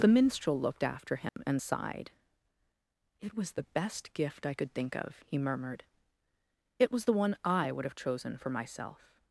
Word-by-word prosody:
The 220 +2 +11
minstrel 210 - +5
looked 125 - -1
after - - -1
him - - -7
and 140 -1 +2
sighed. - - -3 1.1
"It 210 0 -8
was 205 -7 -3
the - - -3
best 215 - -3
gift 150 -2 -2
I 140 - -1
could 135 -1 -3
think 130 0 -3
of," - - -6
he 145 - -2
murmured; 130 -2 -2 0.9
"it 250 -1 +7
was 245 -3 0
the 235 - +6
one 205 0 +4
I 175 -5 +3
would 135 - -4
have 135 - -4
chosen 125 -1 -3
for 135 0 -5
myself. 120 -2 -7
145 Hz, 180 wpm, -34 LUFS, 130-210 Hz, 1.1 s, The